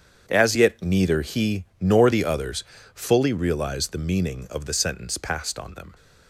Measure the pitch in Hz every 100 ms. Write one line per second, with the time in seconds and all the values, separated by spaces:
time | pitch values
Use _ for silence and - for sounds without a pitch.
0 | _ _ _ 98 110 117 113 - 87 95
1 | 90 78 73 117 107 101 - _ 92 107
2 | 123 113 82 76 65 - - - - -
3 | - 120 139 98 87 80 71 69 - -
4 | 80 95 85 64 65 76 73 73 - 71
5 | 62 - - 80 - - - - - -
6 | _ _